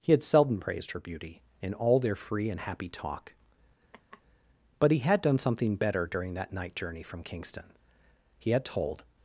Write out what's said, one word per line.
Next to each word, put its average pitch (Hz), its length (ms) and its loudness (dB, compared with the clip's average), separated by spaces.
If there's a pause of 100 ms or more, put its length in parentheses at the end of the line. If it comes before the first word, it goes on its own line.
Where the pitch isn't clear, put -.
He 165 120 6
had 147 100 6
seldom 139 360 6
praised - 340 -6
her 87 80 -8
beauty 82 420 -12 (180)
in 92 140 -4
all 120 260 4
their 107 160 0
free 107 340 -4
and 87 120 -6
happy 92 260 -8
talk. - 460 -10 (1400)
But 147 140 6
he 156 60 4
had 185 240 2
done 139 160 4
something 113 380 0
better 95 300 0
during 90 280 -6
that 92 180 -6
night 90 240 -8
journey 82 260 -8
from 85 220 -14
Kingston. - 480 -12 (640)
He - 120 -2
had 127 160 2
told 78 400 -6 (180)